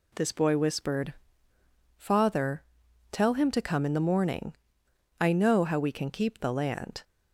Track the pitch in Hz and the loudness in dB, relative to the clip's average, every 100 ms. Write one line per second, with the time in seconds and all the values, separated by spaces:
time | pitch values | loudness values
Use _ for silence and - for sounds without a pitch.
0 | _ - 156 - 156 151 156 - - 139 | _ -6 -6 0 2 4 0 -2 -2 -2
1 | 139 - _ _ _ _ _ _ _ _ | -4 -10 _ _ _ _ _ _ _ _
2 | - 202 220 165 135 143 _ _ _ _ | 0 2 2 0 -4 -6 _ _ _ _
3 | _ - 214 247 294 240 - 151 143 151 | _ 0 2 2 0 0 -2 -2 0 0
4 | 165 185 180 - - - _ _ _ _ | 2 2 0 -4 -8 -14 _ _ _ _
5 | _ _ 170 175 214 220 165 151 147 - | _ _ 0 4 4 4 2 0 -2 -4
6 | 139 - 220 - 127 127 147 - - - | -8 -2 -4 -2 -4 -2 -2 -4 -10 -14
7 | - _ _ | -20 _ _